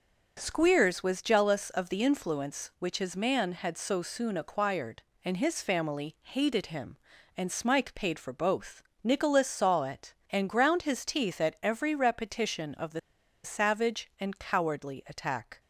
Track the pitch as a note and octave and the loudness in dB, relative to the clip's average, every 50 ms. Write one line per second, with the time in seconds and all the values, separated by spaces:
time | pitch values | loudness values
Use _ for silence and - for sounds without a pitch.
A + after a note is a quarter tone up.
0 | _ _ _ _ _ _ _ - - - - - D#4+ F4+ F#4 E4+ A3+ F3+ F3 - | _ _ _ _ _ _ _ -10 -10 -6 0 4 6 6 8 8 6 4 2 0
1 | - F#3 F#3 F3+ - - A3+ G#3 G#3 G#3 G3+ G3+ - - - - F3+ - G3+ G3 | -2 -2 -2 -2 2 4 4 6 6 4 2 2 0 -4 -4 -4 -2 -2 -2 2
2 | A3+ C#4 C#4+ - - F3+ D3+ C#3+ C#3 C#3+ - - - - _ _ F3+ F3+ - - | 2 2 2 2 0 -4 -2 -2 -4 -6 -8 -10 -12 -14 _ _ -6 -4 -2 -4
3 | G3 F3+ - F#3+ G#3+ B3 C4+ C4 G3+ F3+ F3+ - - F3 E3 - - - G3+ F3+ | -6 -4 -4 -2 0 0 2 2 0 -2 -4 -4 -6 -6 -6 -6 -4 -2 -2 -2
4 | E3+ - - - A#3+ A3+ G3+ E3 D3 - - G#3 G#3 G3+ G3 E3+ B2+ A2+ A#2 - | -2 -6 -6 -4 -4 -2 -2 -4 -6 -4 -2 0 0 0 0 -2 -4 -6 -10 -14
5 | _ _ _ _ _ F3+ F#3 F3 B3+ E4+ D#4+ - - - F#3+ E3+ D#3+ D#3 D3 C#3+ | _ _ _ _ _ -4 -2 0 0 -2 -2 -2 -2 0 0 0 0 0 -2 -4
6 | C#3+ D#3 - _ _ - - C4 C#4+ D4 A#3+ G3+ - - E3+ D3+ A2+ F2+ C#3 _ | -6 -8 -10 _ _ -8 -2 0 0 2 0 0 -4 -4 -8 -8 -8 -10 -14 _
7 | _ _ - - - _ _ - F#3 F3+ - - - A#3 C4+ C#4+ - - _ - | _ _ -20 -20 -20 _ _ -4 -4 -4 -4 -2 2 2 2 2 2 -2 _ -4
8 | - F3 D#3 - - C3+ B2 - D#3 F#3+ F3+ A2+ - - - - _ _ _ _ | -2 -2 -2 -2 -6 -12 -6 0 2 2 2 2 -2 -10 -18 -20 _ _ _ _
9 | - A3 C4+ C#4 - D4+ C#4 C#4 C4 - - - G#3+ F#3 F3+ D#3+ C3+ C3+ D3 - | 2 2 2 2 4 4 4 4 4 4 -2 2 4 4 4 4 2 -2 -6 -10
10 | - - _ _ _ _ - G3+ G3 F#3 - A#3 C4 D4+ E4+ F4+ - D4+ C4 - | -14 -20 _ _ _ _ -2 -2 -2 0 2 4 4 4 4 2 0 -2 -2 -2
11 | - - - D#4 B3 F#3 - - D#3+ D#3+ - _ - G3+ A3+ A3+ D4+ D4+ D4+ C#4 | -4 -4 -2 0 0 0 0 0 0 0 0 _ -2 -2 -2 0 -2 -2 0 2
12 | C4 A#3+ A3+ - A3+ - - - B3 - - - D#3+ D3 - - E3+ D#3+ D#3 E3 | 2 2 2 0 -8 -8 -2 -2 -2 -2 -2 -6 -6 -8 -6 -6 -8 -6 -6 -10
13 | _ _ _ _ _ _ _ _ - - - - G#3 G#3 G#3+ G#3 A#3 A#3 A3+ - | _ _ _ _ _ _ _ _ -16 -12 -2 0 2 2 2 2 0 0 0 -4
14 | - _ _ _ G3 G3 F#3+ _ - - - F#3 E3+ D#3 D3+ - - C#3 C#3 B2+ | -12 _ _ _ -6 -6 -6 _ -4 0 0 2 2 2 -2 -4 -6 -10 -10 -10
15 | - - D3+ - - D#3 C3+ A#2 A2 _ - - _ | -12 -14 -16 -6 -4 -2 -4 -4 -6 _ -20 -20 _